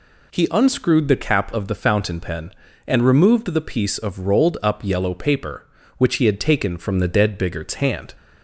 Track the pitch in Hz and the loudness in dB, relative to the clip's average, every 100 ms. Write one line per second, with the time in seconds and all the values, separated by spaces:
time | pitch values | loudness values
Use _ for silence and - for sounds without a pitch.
0 | _ _ _ - - 190 262 - - 160 | _ _ _ -2 0 2 2 0 2 2
1 | 143 131 - 101 - 113 98 104 120 107 | 2 0 2 0 0 -6 -4 -2 0 0
2 | 95 85 - 82 82 - - _ - 127 | -2 -6 -6 -8 -10 -18 -20 _ -2 2
3 | 123 135 190 233 240 156 - 120 101 - | 4 6 6 4 0 -6 -4 -4 -4 -4
4 | 107 95 92 104 165 165 107 - 101 92 | -8 -6 0 2 2 0 -4 -2 -4 -2
5 | 92 90 147 139 76 67 _ _ _ _ | -2 -4 -2 -2 -4 -14 _ _ _ _
6 | 127 - 117 101 - 143 98 87 - 95 | 0 2 0 2 0 0 0 -4 -2 0
7 | 90 92 110 98 92 85 78 - 139 82 | 2 4 2 0 -4 -4 -10 -4 -2 -2
8 | - - _ _ | -10 -20 _ _